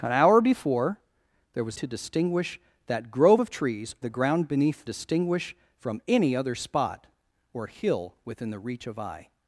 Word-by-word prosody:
An 115 - -3
hour 170 - +8
before, 205 - +1 0.5
there 120 - -2
was 115 -1 -8
to 150 - -7
distinguish 175 +8 -2 0.3
that 115 -2 -5
grove 210 - +7
of 245 - -1
trees, 115 -6 -5
the 120 - -5
ground 145 +7 0
beneath 145 +1 0
distinguish, 175 +1 -2 0.2
from 110 -3 -7
any 190 - +3
other 130 -1 -2
spot 120 - -3 0.5
or - - -7
hill 90 +1 -3
within 115 -1 -8
the 105 - -9
reach 120 +4 -9
of 115 -2 -10
eye. 105 -2 -10
130 Hz, 165 wpm, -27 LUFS, 115-175 Hz, 0.5 s, hour